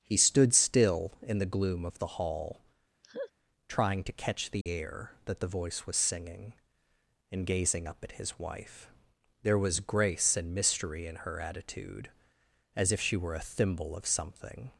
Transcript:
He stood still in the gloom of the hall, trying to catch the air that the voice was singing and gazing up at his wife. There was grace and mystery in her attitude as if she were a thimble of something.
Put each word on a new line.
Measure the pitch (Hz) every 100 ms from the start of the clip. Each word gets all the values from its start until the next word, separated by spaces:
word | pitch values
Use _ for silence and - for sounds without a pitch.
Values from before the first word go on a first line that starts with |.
He | _ 101
stood | - 139 131
still | - - 127 107 82 87 -
in | - 107
the |
gloom | 92 98 98 87
of | 87 -
the | 87 -
hall, | 85 78 78 - _ _ _ _ _ 480 508 _ _ _ _
trying | - 104 95 -
to |
catch | - - - -
the | 101 87
air | 85 78 101 117 - -
that | 98
the | 92
voice | 92 85 - -
was | -
singing | - 87 85 92 104 - _ _ _ _ _ _ _
and | 92 92
gazing | 92 90 87
up | 85 -
at | -
his | - 98 -
wife. | 82 - - - - - _ _ _ _
There | 110 104
was | 98 92
grace | - 104 104 80 - -
and | 85
mystery | 92 95 - 85 78 82
in | 80
her | 90 82
attitude | 82 85 - - 50 - - _ _ _ _ _ _
as | - 98
if | 104
she | - 101
were | 85
a | 80
thimble | - - 101 87 78 82
of |
something. | - - 80 - - - 127